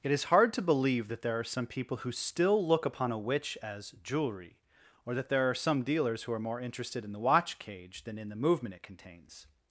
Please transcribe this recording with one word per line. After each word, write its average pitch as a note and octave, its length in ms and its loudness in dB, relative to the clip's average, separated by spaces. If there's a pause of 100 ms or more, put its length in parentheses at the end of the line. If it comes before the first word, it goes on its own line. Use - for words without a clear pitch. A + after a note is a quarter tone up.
It C#3 80 0
is C#3+ 140 2
hard G#3+ 280 6
to A3 100 -4
believe C3 460 2
that A2+ 120 -6
there A2+ 160 0
are A#2 60 -2
some A#2+ 240 -4
people B2+ 300 -4
who B2 140 -4
still F#3+ 540 2
look D#3+ 200 4
upon C3 260 0
a A2+ 80 -2
witch B2 420 -2
as G#2 320 -10 (100)
"jewelry," A2 540 -4 (480)
or B2 80 -4
that C3 160 -4
there C3 180 4
are B2+ 60 2
some C#3 300 0
dealers B2+ 400 0
who A#2+ 100 -4
are A2 60 -2
more A2+ 200 -4
interested B2 460 -8
in G#2 60 -8
the G#2 80 -8
watch C#3+ 400 2
cage F#2 440 -14
than A2 140 -8
in G#2+ 120 -8
the G#2 60 -10
movement B2 380 2
it F2+ 80 -16
contains. F2 640 -20 (240)